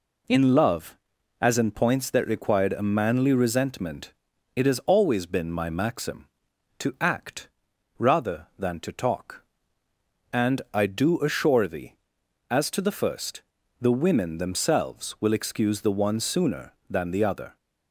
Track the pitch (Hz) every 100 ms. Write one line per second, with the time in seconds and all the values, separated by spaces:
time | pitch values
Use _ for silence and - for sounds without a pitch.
0 | _ _ - 131 135 131 135 85 - _
1 | _ _ _ _ 123 120 113 - 120 131
2 | 127 127 - 110 - 101 98 - 101 104
3 | 107 127 135 127 120 120 135 - 85 73
4 | - _ _ _ _ - 135 127 - 196
5 | 196 104 85 92 82 85 82 82 110 -
6 | - 64 - _ _ _ _ _ 139 -
7 | 175 131 - - - _ _ _ _ _
8 | 117 160 110 78 - - 92 85 - -
9 | 123 101 - - _ _ _ _ _ _
10 | _ _ _ 123 123 131 - 104 101 98
11 | 143 170 147 - 160 123 95 80 62 _
12 | _ _ _ _ _ 127 156 - 196 -
13 | 92 64 - - _ _ _ _ 123 123
14 | 175 147 85 80 90 92 - 143 69 -
15 | - - 107 107 - - 104 104 110 101
16 | 101 107 - 180 170 69 62 _ _ 95
17 | 87 92 107 90 62 _ _ _ _